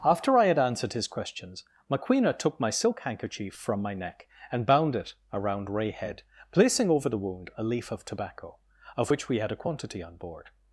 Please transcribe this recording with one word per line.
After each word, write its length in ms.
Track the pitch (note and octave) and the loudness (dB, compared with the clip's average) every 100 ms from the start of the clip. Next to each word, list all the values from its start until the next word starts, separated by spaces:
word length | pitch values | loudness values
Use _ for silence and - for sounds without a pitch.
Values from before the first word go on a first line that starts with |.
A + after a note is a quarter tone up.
After 320 | C#3+ F3 - C4 | 4 4 4 6
I 100 | G3+ | 6
had 100 | D3+ | 4
answered 360 | B2+ A#2 A2+ | 2 0 -2
his 140 | A#2+ G2+ | -4 -4
questions, 560 | - G2+ - F2+ F#2 _ _ _ | -6 -8 -10 -14 -16 _ _ _
Maquina 440 | C3+ - C4+ G#3 | -4 2 4 4
took 260 | - - - | 2 -2 0
my 120 | A2 | -2
silk 300 | - - - | 2 0 0
handkerchief 520 | C3+ A2 G2+ - G2 | -6 -6 -6 -6 -8
from 280 | - - G2+ | -6 -2 -2
my 120 | G2+ | -2
neck, 340 | F#2+ F2 - - _ - | -4 -8 -10 -20 _ -6
and 140 | B2 | -2
bound 300 | A#2 C#3 D#3+ | 4 4 4
it 180 | A#2 - - _ | 0 -6 -14 _
around 380 | G#2 G2+ G2+ G2 | -4 -2 -2 -4
ray 220 | G#2 A2 | -2 -2
head, 320 | - - G2 _ - - | -4 -10 -10 _ -20 0
placing 380 | E3 B3 - G#3 | 4 4 4 4
over 180 | D3+ C3+ | 4 2
the 120 | A2+ | -2
wound 320 | F#2+ F#2 F2 | -4 -8 -12
a 80 | - | -6
leaf 280 | A2 A#2+ - | -2 -2 -4
of 120 | A2 | -10
tobacco, 540 | - G2+ G2 - - - _ _ - - | -8 -8 -8 -10 -16 -18 _ _ -10 -4
of 140 | A#2+ | 0
which 180 | D3 - | 0 0
we 120 | A#2 | -2
had 120 | G#2+ | -2
a 60 | G#2+ | -4
quantity 440 | - D3+ B2+ G2 | -6 -6 -8 -10
on 140 | F2 | -12
board. 360 | E2+ F2+ D#2 - _ _ | -12 -14 -14 -18 _ _